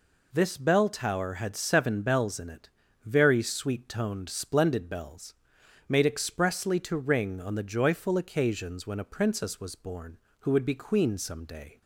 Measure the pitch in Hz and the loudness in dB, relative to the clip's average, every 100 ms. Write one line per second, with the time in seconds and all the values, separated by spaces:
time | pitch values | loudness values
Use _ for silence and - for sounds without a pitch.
0 | _ _ _ 139 185 - 135 185 208 - | _ _ _ 0 0 0 4 4 4 0
1 | 117 95 92 90 107 - - 165 127 104 | -2 0 -2 -4 -6 -4 2 2 4 -2
2 | 104 131 110 - 85 80 - _ _ _ | 2 2 0 -4 -12 -14 -20 _ _ _
3 | 107 147 147 123 117 - 139 123 - 117 | 0 6 6 6 0 -4 -4 -4 -6 -4
4 | 110 98 92 - - 143 165 120 87 87 | -4 -4 -6 -8 0 2 4 2 -4 -8
5 | 76 80 - _ _ _ _ - - 139 | -8 -14 -20 _ _ _ _ -20 0 2
6 | 143 147 - - 180 - 190 180 - 151 | 4 0 -8 0 0 0 -2 -2 -2 -4
7 | 131 135 101 92 90 104 101 113 135 170 | 0 0 0 -4 -4 -4 -2 2 2 2
8 | - 185 175 160 123 101 90 90 104 101 | -2 -2 -2 -2 0 -2 -8 -10 -6 -6
9 | 101 - 214 208 95 - 92 - 95 90 | -8 -2 0 0 -6 -8 -12 -10 -10 -10
10 | 82 82 _ _ - 135 131 135 - 214 | -12 -18 _ _ 2 2 2 -6 0 2
11 | 143 98 - 82 82 78 73 - | 2 0 -6 -10 -10 -14 -16 -20